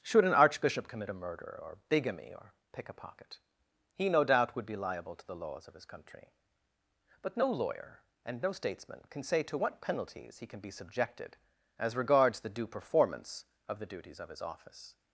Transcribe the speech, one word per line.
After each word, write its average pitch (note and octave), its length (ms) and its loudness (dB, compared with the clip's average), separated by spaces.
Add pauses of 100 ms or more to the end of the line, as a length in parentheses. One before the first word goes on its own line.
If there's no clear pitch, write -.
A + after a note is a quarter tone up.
Should G#3+ 220 6
an F#3 80 4
archbishop - 540 6
commit G#2 240 -6
a - 20 -6
murder, F2+ 460 -8
or D#2+ 200 -12 (100)
bigamy, A2+ 440 0
or - 200 -18 (180)
pick - 160 -10
a - 60 -12
pocket, - 460 -18 (540)
he, F#3+ 140 0
no E3 160 6
doubt, B2+ 320 6
would A#2 100 -4
be G#2+ 120 -6
liable F2+ 380 -4
to - 120 -18
the F#2 80 -8
laws D#2+ 320 -8
of - 60 -20
his D#2+ 100 -20
country; - 460 -18 (920)
but F#3 140 -6
no C4 160 2
lawyer G2 520 -4 (200)
and A#2+ 180 -6
no F#3 120 0
statesman - 580 -6
can C#3 140 -8
say D#3+ 180 0
to D3+ 160 -4
what F3+ 240 -2
penalties - 600 -6
he A#2+ 80 -12
can G#2+ 120 -12
be G2 120 -10
subjected - 680 -6 (420)
as A2 160 -2
regards B2+ 460 4
the G#2+ 100 -6
due A2 160 -6
performance F#2+ 760 0 (240)
of G#2 100 -6
the G#2+ 80 -8
duties F2 320 -12
of F2 80 -10
his D#2+ 140 -12
office. - 560 -12 (160)